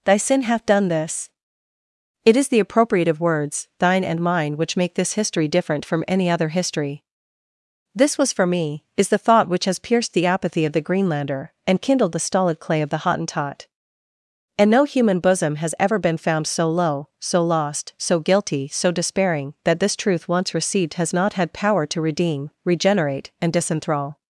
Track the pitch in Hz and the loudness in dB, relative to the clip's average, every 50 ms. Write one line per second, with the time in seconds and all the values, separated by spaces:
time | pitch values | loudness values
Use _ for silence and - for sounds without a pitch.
0 | _ 196 196 214 - - 269 269 254 214 233 220 _ - 202 202 202 180 165 156 | _ 2 2 2 4 0 0 0 2 0 -2 -2 _ 2 2 2 2 0 0 -2
1 | 156 160 - - - - _ _ _ _ _ _ _ _ _ _ _ _ _ _ | -4 -4 -8 -10 -10 -14 _ _ _ _ _ _ _ _ _ _ _ _ _ _
2 | _ _ _ _ _ 226 220 262 277 - 254 220 190 _ - 226 233 226 214 180 | _ _ _ _ _ 4 6 6 2 2 2 0 0 _ 2 2 2 2 2 0
3 | 170 165 156 151 170 170 160 151 147 147 - - - _ _ _ 185 180 185 190 | 2 0 0 0 0 0 0 0 -2 -4 -6 -10 -12 _ _ _ 2 2 2 2
4 | 185 - 165 165 175 170 175 175 151 147 147 147 165 - - 190 180 170 _ - | 0 -2 -4 -2 -2 0 0 0 -2 -2 -2 -4 -4 -4 0 -2 -2 -2 _ -4
5 | 180 - - 214 214 - - 170 156 147 - 175 - - 156 143 - - 180 165 | -4 -2 -2 -4 -4 -2 -2 -2 -2 2 2 0 0 0 -4 -4 -2 -2 -4 -4
6 | 156 - 185 190 185 175 170 165 170 156 156 185 175 - - 160 147 143 143 147 | -2 0 0 0 2 0 0 0 0 -2 -2 -2 -4 -2 -4 -4 -4 -4 -8 -10
7 | _ _ _ _ _ _ _ _ _ _ _ _ _ _ _ _ _ _ _ 196 | _ _ _ _ _ _ _ _ _ _ _ _ _ _ _ _ _ _ _ 2
8 | 269 302 - - 277 - - - 190 180 180 180 165 147 147 156 _ _ _ - | 2 2 4 0 0 0 2 0 0 0 0 -2 -2 -4 -6 -8 _ _ _ -2
9 | 196 - 214 196 _ - 226 226 190 175 175 180 - 196 180 - - - 233 240 | 0 0 0 0 _ 4 4 4 4 2 -2 -2 0 -2 -4 -4 -2 0 0 0
10 | 226 - - 180 165 180 185 190 - 170 - 170 156 151 151 165 151 - 180 190 | 0 0 0 0 2 2 0 0 -2 -2 0 0 0 2 0 -2 -2 0 0 0
11 | 196 180 151 143 143 139 139 135 151 - _ _ _ - 190 185 - - 269 262 | 2 0 0 -2 -2 -4 -6 -6 -8 -12 _ _ _ -2 -2 0 2 0 2 2
12 | 226 170 165 165 - - - 190 190 175 156 _ - - 165 156 151 143 165 156 | 2 0 0 -4 -4 0 0 2 2 2 0 _ -2 -2 0 0 0 -2 -4 -2
13 | - 180 - 147 165 160 - 165 147 139 - - - _ _ _ _ _ _ _ | -2 -2 -2 -2 -4 -6 -4 -6 -6 -6 -8 -14 -20 _ _ _ _ _ _ _
14 | _ _ _ _ _ _ _ _ _ _ _ - 208 214 226 262 294 285 - 262 | _ _ _ _ _ _ _ _ _ _ _ 2 4 6 6 4 4 2 2 2
15 | 240 214 190 175 165 185 190 180 170 151 151 147 165 160 - - 196 196 226 196 | 2 2 2 2 2 2 2 2 0 -2 -2 -4 -4 -6 -2 0 0 0 0 0
16 | 165 170 165 160 - 170 160 156 151 - - - 170 160 160 175 175 160 143 139 | 0 0 -2 0 -2 -2 0 0 -2 -4 -2 0 0 0 2 0 0 0 -2 -4
17 | 147 _ _ _ - - - 180 170 170 170 160 151 147 147 - - - _ _ | -8 _ _ _ -6 -2 0 0 2 2 0 0 -2 -2 -6 -8 -10 -10 _ _
18 | - - 185 165 151 - 185 202 - - 156 139 135 147 - - - 180 170 180 | -2 0 0 0 2 2 2 2 2 -2 -6 -6 -6 -6 -6 -2 -2 0 0 0
19 | 165 - _ 202 190 185 165 147 139 139 - _ _ 175 165 170 190 208 - - | -4 -2 _ -2 0 0 0 -2 -4 -8 -12 _ _ 0 0 2 0 -2 -2 -2
20 | - 208 180 165 - - 170 180 185 - - 165 - - - 202 175 151 - - | -2 -2 -2 -2 -2 -2 -2 -2 -2 -2 -4 -4 -4 0 0 0 -2 -2 -2 -4
21 | 170 - - 175 185 208 - - 180 156 - - 208 208 214 180 151 147 - 165 | -4 0 0 0 0 0 0 -2 -4 -4 -4 -4 0 0 2 0 0 -2 -4 -2
22 | 160 160 147 - 175 170 151 139 139 151 _ _ _ 180 175 160 - 190 202 190 | -2 -2 -2 0 -2 -2 -2 -4 -6 -10 _ _ _ 0 0 2 2 2 2 2
23 | 156 143 135 135 - - _ _ 180 170 165 175 160 - 170 156 - - 156 143 | 0 -2 -4 -6 -10 -14 _ _ -2 0 0 0 -2 0 -4 -4 -2 -2 -4 -4
24 | 143 139 147 _ _ _ _ | -4 -8 -10 _ _ _ _